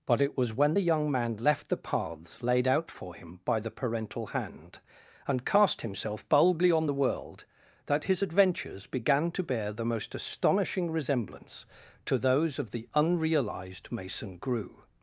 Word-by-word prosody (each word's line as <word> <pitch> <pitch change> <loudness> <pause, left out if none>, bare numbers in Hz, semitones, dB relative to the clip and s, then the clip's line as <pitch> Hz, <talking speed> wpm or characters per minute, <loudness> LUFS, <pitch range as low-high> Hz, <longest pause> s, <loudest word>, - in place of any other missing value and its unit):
But 120 +2 +3
it 140 +1 +1
was 125 -4 +1
when 145 +6 +3
the 200 - +3
young 155 -4 +2
man 120 -4 0
left 145 +7 +1
the - - +1
paths 85 +7 -5
laid 125 +1 +2
out 145 +6 +2
for 90 -2 -10
him 85 +2 -14
by 110 - +1
the 115 +1 -5
parental 115 -4 -4
hand, - - -7 0.5
and 130 -3 -1
cast 205 -1 +4
himself 105 0 -5
boldly 175 +3 +5
on 160 -2 +2
the 145 - 0
world, 140 -2 -2 0.4
that 145 +1 +1
his 190 0 +1
adventures 185 - +1
began 140 +6 +1
to 185 - -2
bear 110 -8 -2
the 115 +2 -5
most 115 -2 -3
astonishing 190 -3 0
resemblance 140 -8 -3 0.4
to 130 - +2
those 135 +3 +2
of 105 - -4
the 115 -1 -6
unrealized 150 - 0
Mason 95 -3 -6
Grew. 115 -3 -4
130 Hz, 170 wpm, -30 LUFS, 110-160 Hz, 0.5 s, boldly